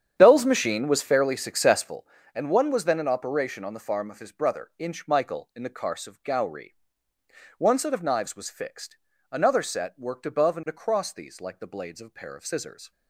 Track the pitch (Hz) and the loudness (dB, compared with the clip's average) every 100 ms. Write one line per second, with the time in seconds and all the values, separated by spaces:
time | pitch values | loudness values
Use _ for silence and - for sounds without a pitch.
0 | _ _ 196 294 247 254 117 107 143 143 | _ _ 10 10 4 0 0 -2 0 0
1 | - 135 135 127 - - 135 107 - 78 | 2 2 2 -2 -6 2 4 4 0 -14
2 | _ _ _ - 143 202 294 254 165 160 | _ _ _ -8 0 2 2 0 0 0
3 | 147 127 - 147 127 - 98 110 - 104 | 0 -2 -2 -2 -4 -6 -10 -10 -4 -4
4 | 104 101 104 _ 147 - - _ 170 165 | -4 -12 -20 _ -2 -2 -12 _ -10 -10
5 | - 143 127 76 - - 123 - 101 82 | 0 0 0 -8 -10 -12 -12 -6 -6 -6
6 | - 95 - 127 98 76 50 _ _ _ | -10 -12 -4 -2 -2 -6 -16 _ _ _
7 | _ _ _ - - _ 185 262 302 247 | _ _ _ -20 -20 _ 2 2 0 -2
8 | 165 120 104 - - - - - - _ | 0 -2 -2 -10 -14 -10 -12 -10 -20 _
9 | _ _ _ 135 214 247 - 95 90 - | _ _ _ 0 2 2 -2 -6 -6 -8
10 | 123 127 147 127 156 170 160 156 - 214 | -10 -8 -4 2 2 0 -10 -8 -2 -2
11 | - - 73 - 92 - 95 98 87 82 | -2 -12 -18 -12 -14 -12 -12 -10 -10 -12
12 | 113 - 82 71 - 165 - - - _ | -18 -16 -14 -12 -8 -6 -8 -16 -20 _